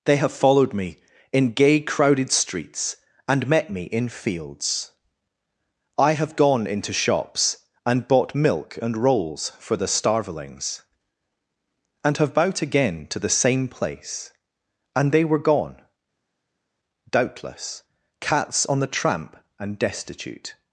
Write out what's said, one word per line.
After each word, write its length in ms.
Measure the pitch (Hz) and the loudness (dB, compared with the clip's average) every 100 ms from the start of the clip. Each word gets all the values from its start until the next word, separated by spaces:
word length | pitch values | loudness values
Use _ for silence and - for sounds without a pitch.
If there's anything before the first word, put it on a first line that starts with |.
They 100 | - 143 | 4 2
have 140 | 139 | 2
followed 420 | - 135 139 131 | 2 4 6 4
me 260 | 101 92 - _ _ _ | 0 -6 -8 _ _ _
in 200 | 135 127 | 2 2
gay 280 | 110 143 151 | 4 4 4
crowded 520 | 147 - 143 135 127 | 0 2 4 4 2
streets, 680 | - - 92 76 - - - _ _ - | -2 -2 -6 -8 -8 -8 -10 _ _ -2
and 200 | 135 123 | 0 2
met 220 | 156 - | 0 0
me 140 | 95 | -8
in 260 | 85 113 120 | -4 -4 -4
fields; 840 | - 120 85 73 71 - - - _ _ _ _ _ _ _ _ _ _ - | -4 -4 -4 -8 -8 -6 -6 -10 _ _ _ _ _ _ _ _ _ _ 2
I 160 | 143 | 2
have 220 | 151 156 | 2 -2
gone 320 | - 143 127 104 | 4 4 4 0
into 240 | 104 101 | -4 -4
shops 680 | 104 - 87 - - - - _ _ | -2 0 0 -2 -2 -2 -4 _ _
and 220 | 120 127 - | 0 0 4
bought 280 | 131 - | 2 4
milk 420 | 143 151 85 - - | 2 2 2 -4 -6
and 160 | 117 110 | -6 0
rolls 540 | 127 123 82 73 - - | 2 2 -2 -6 -10 -12
for 180 | - 101 | -4 -2
the 100 | 95 | 0
starvelings; 960 | - 117 113 95 78 71 67 - - _ _ _ _ _ _ _ _ _ _ _ _ | 0 0 0 -2 -10 -12 -10 -10 -12 _ _ _ _ _ _ _ _ _ _ _ _
and 140 | 147 147 | -2 0
have 160 | 151 | 0
bowed 280 | - 185 190 | 2 0 -2
again 460 | 147 139 123 82 73 | -2 0 0 -4 -10
to 120 | 98 | -6
the 100 | 101 | -2
same 380 | - 127 131 127 | 0 0 0 -4
place, 640 | - 85 71 - - - _ _ _ _ _ _ | -6 -6 -6 -12 -14 -16 _ _ _ _ _ _
and 160 | 131 143 | 0 2
they 120 | 156 | 2
were 160 | 160 151 | 2 0
gone, 420 | 151 143 73 65 _ _ _ _ _ _ _ _ _ _ _ _ - | 2 0 -2 -12 _ _ _ _ _ _ _ _ _ _ _ _ -2
doubtless, 720 | 120 123 - 67 - - - _ _ _ _ | 0 0 -6 -14 -12 -14 -14 _ _ _ _
cats 460 | - 147 - - - | 0 0 0 -4 0
on 140 | 139 | -2
the 80 | 135 | -2
tramp 500 | - 160 90 76 - _ _ | -2 -2 -2 -6 -18 _ _
and 180 | 101 104 | -10 -2
destitute. 760 | 107 - - - 64 58 - - _ | -4 -4 -12 -12 -14 -14 -16 -20 _